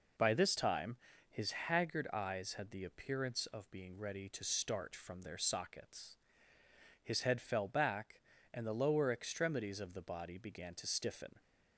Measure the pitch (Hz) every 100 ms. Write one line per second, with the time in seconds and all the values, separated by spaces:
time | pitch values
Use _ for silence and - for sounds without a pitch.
0 | _ - 110 113 196 - 110 82 92 120
1 | - - _ - 104 - - 170 170 160
2 | 143 - 95 95 95 - 104 98 90 -
3 | - 135 131 117 - 110 - 95 92 92
4 | 104 98 98 - 95 - - 107 87 -
5 | - 92 87 87 - 92 90 - 101 -
6 | - - _ _ - - - - - -
7 | - 117 127 123 - 117 101 147 143 101
8 | 113 - _ - - 127 113 110 143 151
9 | 135 117 - - 165 139 104 98 95 90
10 | 90 87 87 90 104 90 87 85 - -
11 | 113 - - - _ _ _